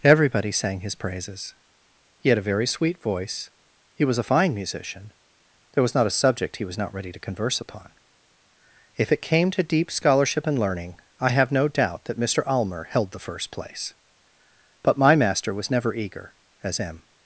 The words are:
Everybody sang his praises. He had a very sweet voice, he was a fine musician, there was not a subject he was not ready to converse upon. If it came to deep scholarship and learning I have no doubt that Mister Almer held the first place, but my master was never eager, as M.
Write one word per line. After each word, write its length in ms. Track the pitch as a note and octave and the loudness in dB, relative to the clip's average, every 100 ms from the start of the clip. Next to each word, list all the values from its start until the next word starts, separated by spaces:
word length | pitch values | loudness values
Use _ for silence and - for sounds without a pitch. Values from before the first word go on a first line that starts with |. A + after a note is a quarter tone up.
Everybody 480 | C#3+ D#3 C#3+ A2+ G#2 | 8 6 6 0 -2
sang 280 | - G2+ F#2+ | -2 -4 -4
his 160 | G2 | -8
praises. 580 | - F#2 F#2 F2+ F#2+ - _ _ _ _ _ _ _ | -8 -8 -8 -10 -14 -16 _ _ _ _ _ _ _
He 120 | C#3 | 2
had 100 | A2 | 2
a 80 | G2+ | 2
very 180 | G2+ | 0
sweet 340 | B2 - E3 F3 | -2 -2 -2 -2
voice, 520 | A2+ F#2 G2 - - _ _ _ _ | -4 -4 -6 -10 -14 _ _ _ _
he 100 | - | -2
was 140 | C#3+ A#2+ | 0 0
a 140 | - | 2
fine 240 | D#3 F#3 | 2 2
musician, 580 | G#2 F#2 E2+ - F2+ G#2 _ _ _ _ _ _ | -2 -6 -8 -12 -14 -18 _ _ _ _ _ _
there 100 | - | 0
was 100 | B2 | 2
not 140 | C#3 A2 | 2 2
a 120 | - | 4
subject 380 | C3 A#2+ F2 - | 2 2 -6 -4
he 80 | |
was 120 | F#2+ F#2 | -6 -4
not 140 | G2+ | -6
ready 200 | G2 F#2+ | -6 -10
to 80 | F2 | -10
converse 420 | - F#2+ A#2 - | -8 -4 -4 -4
upon. 300 | - - - _ _ _ _ _ _ _ _ _ _ - | -8 -16 -18 _ _ _ _ _ _ _ _ _ _ -4
If 140 | A#2+ | 0
it 100 | D3+ | 0
came 300 | - D#3+ F#3 | 2 2 2
to 120 | F#3 | 0
deep 280 | D#3+ D#3 E3 | 0 0 0
scholarship 560 | - - C3+ C#3 - D#3 | 0 4 4 2 0 0
and 100 | C#3 | 0
learning 420 | G2+ F2+ F2 E2+ _ _ | 0 -2 -8 -14 _ _
I 100 | C3 | 2
have 220 | B2+ C3 | 4 4
no 160 | C3+ D3 | 2 2
doubt 380 | D3 G2+ E2+ | 2 0 -2
that 120 | - A2+ | -8 -4
Mister 240 | A#2+ - C3+ | 0 0 0
Almer 380 | C3 G2+ F2 | 0 0 -4
held 260 | D#2+ - G2 | -2 -2 -2
the 140 | F#2 | -6
first 260 | - E2+ - | -12 -10 -10
place, 420 | - - - - _ _ _ _ _ _ _ _ _ | -10 -12 -12 -12 _ _ _ _ _ _ _ _ _
but 160 | - C#3 | 0 6
my 180 | C3+ | 6
master 380 | D#3+ G#2+ F#2+ - | 6 4 0 -4
was 160 | G2+ - | -6 -2
never 240 | B2+ A2+ | -2 -2
eager, 420 | G#2+ G#2 - F#2 _ _ _ | -4 -8 -8 -16 _ _ _
as 160 | G2 - | -6 -4
M. 240 | E2+ D#2+ _ _ | -6 -10 _ _